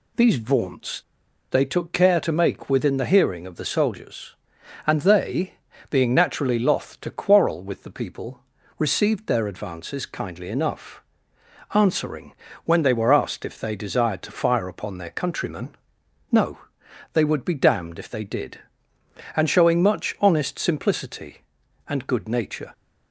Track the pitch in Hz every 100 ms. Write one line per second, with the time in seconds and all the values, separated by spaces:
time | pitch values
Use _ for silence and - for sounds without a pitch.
0 | _ - 240 135 110 131 92 - - -
1 | _ _ _ _ _ 131 135 180 170 -
2 | 185 175 - 156 165 101 - 135 139 135
3 | 117 190 135 87 90 87 95 - 139 95
4 | - - - _ _ _ - - - 156
5 | 170 208 92 120 185 _ _ - - 139
6 | 123 131 165 - 135 120 123 143 - -
7 | 131 - - 202 127 82 98 98 - -
8 | 104 - 107 135 _ _ _ _ 151 -
9 | 208 220 - 120 107 92 98 82 - 139
10 | - - 101 87 90 120 151 - - -
11 | _ _ _ _ _ - - 208 202 -
12 | 95 80 78 _ - - - 170 143 117
13 | 117 139 98 - 101 - 110 107 104 123
14 | 117 95 - - 131 123 92 - 107 92
15 | 87 - 180 - - 85 123 _ _ _
16 | _ _ _ 226 107 - - _ _ -
17 | - 165 151 151 127 147 165 107 85 82
18 | - 107 104 107 65 - _ _ _ _
19 | _ - - - 156 185 170 170 190 185
20 | - - 202 160 143 - - 151 - -
21 | - - 76 - _ _ _ _ - 143
22 | - 117 95 120 107 - - - _ _
23 | _